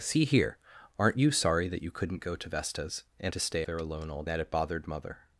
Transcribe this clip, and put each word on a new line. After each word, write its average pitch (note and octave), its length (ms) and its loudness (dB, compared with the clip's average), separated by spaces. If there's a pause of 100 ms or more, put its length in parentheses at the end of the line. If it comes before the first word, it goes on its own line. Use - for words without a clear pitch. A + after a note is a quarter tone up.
"See D#3 240 2
here, A#2+ 320 4 (400)
aren't G#2+ 220 4
you C#3+ 120 6
sorry F2 380 4
that F2+ 140 -4
you F2 80 -6
couldn't F2+ 320 -4
go F2 120 -4
to - 140 -12
Vesta's, - 560 -6 (160)
and F#2+ 140 -2
to F2+ 80 -6
stay D#2+ 260 -2
there E2 120 -4
alone D#2 320 -4
all D#2 180 -6
that E2 120 -2
it D#2+ 100 -4
bothered D#2+ 380 0
mother?" D2+ 300 -8 (220)